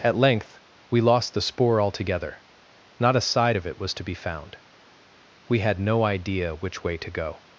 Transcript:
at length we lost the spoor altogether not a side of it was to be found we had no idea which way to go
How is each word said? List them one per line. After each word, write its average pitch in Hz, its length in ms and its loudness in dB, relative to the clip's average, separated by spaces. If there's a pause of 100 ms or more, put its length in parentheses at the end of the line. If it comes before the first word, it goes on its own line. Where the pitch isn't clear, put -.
at 117 120 2
length 120 440 2 (300)
we 120 100 4
lost 117 360 2
the 101 60 0
spoor 117 380 2
altogether 95 640 -4 (560)
not 123 160 4
a 120 60 4
side 120 340 2
of 90 120 -2
it 82 120 -8
was 95 160 -6
to 98 100 -10
be 95 100 -6
found 82 420 -10 (880)
we 120 120 2
had 101 200 0
no 110 260 2
idea 95 500 -2
which 90 280 -8
way 87 140 -4
to 90 140 -10
go 82 320 -8 (160)